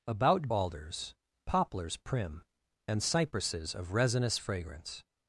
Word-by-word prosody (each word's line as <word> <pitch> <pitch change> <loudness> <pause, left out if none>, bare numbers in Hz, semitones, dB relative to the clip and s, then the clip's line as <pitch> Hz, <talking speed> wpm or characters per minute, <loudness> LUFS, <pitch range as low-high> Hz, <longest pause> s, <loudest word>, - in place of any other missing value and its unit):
About 140 - +4
alders, 85 -6 -2 0.3
poplars 85 -4 0
prim 90 - -4 0.4
and 105 0 0
cypresses 105 - +1
of 90 +1 -8
resinous 120 -3 +3
fragrance. 85 -6 -7
100 Hz, 100 wpm, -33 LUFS, 85-120 Hz, 0.4 s, About